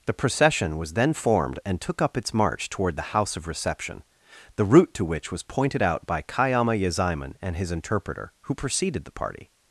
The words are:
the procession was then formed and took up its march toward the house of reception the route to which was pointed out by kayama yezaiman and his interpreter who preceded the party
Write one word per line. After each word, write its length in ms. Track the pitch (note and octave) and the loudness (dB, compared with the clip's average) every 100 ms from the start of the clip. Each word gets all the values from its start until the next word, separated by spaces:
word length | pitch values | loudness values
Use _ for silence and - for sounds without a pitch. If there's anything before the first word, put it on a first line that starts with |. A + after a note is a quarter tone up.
| - | -4
the 60 | |
procession 640 | - C3 - D#3 - F2+ D#2 | -2 -2 4 4 4 -2 -4
was 160 | D#2+ | -4
then 200 | F2+ C#3 | 0 0
formed 460 | D3+ B2 G#2 C2 C2 | 2 2 2 2 -4
and 160 | G2+ F2+ | -4 -4
took 220 | - - | -4 -2
up 160 | D3+ B2+ | -2 -2
its 160 | - | -2
march 360 | A2+ G2+ - - | 2 2 0 -8
toward 260 | - F#2 | -2 -2
the 180 | D#2 - | -2 -2
house 240 | A2 G2+ - | -2 0 -4
of 100 | D#2+ | -8
reception 560 | D#2 - D#2+ - - - _ _ - - | -6 -6 -6 -10 -12 -18 _ _ -20 -12
the 100 | - | -2
route 300 | G2 C#3+ F3+ | 8 8 8
to 100 | - | 0
which 260 | E2+ D#2 - | -2 -2 -4
was 120 | F2+ | -10
pointed 400 | - - C3+ C3 | -6 -2 -2 2
out 240 | F#2+ D#2+ - | 2 0 -2
by 160 | D#2+ | -4
kayama 520 | - - C3 B2+ A#2 | -4 0 2 2 2
yezaiman 600 | A2 F#2 E2+ F2+ D#2 C2+ - | 2 0 0 0 -2 -6 -8
and 160 | F#2 | -6
his 160 | E2 F2 | -4 -4
interpreter 640 | E2+ - G#2 - G#1 G#1 _ | -4 -2 -4 -4 -10 -10 _
who 140 | - | -8
preceded 500 | C#3 C#3 - F#3+ A2 | -6 -2 -2 -2 -4
the 140 | C#2+ - | -8 -6
party 320 | G1+ G1+ - _ _ | -6 -6 -18 _ _